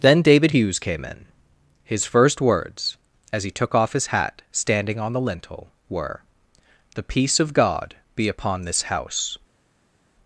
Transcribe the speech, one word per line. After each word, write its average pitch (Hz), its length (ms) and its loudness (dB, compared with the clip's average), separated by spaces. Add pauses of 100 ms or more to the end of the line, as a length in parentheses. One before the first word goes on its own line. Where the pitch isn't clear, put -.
Then 147 220 6
David 147 280 6
Hughes 117 320 2
came 78 280 -6
in. - 180 -16 (580)
His 107 220 -4
first 127 380 4
words, - 540 -2 (360)
as 104 120 -4
he 98 60 -6
took - 240 -4
off 113 200 2
his 139 140 -2
hat, 90 340 -4 (100)
standing 107 480 -2
on 110 140 -6
the 127 60 -2
lintel, 90 520 -8 (160)
were," 82 340 -8 (720)
The 110 80 -8
peace - 380 0
of 151 140 -2
God 104 400 0 (200)
be 107 140 -2
upon 92 360 -4
this 87 180 -4
house." - 560 -8 (880)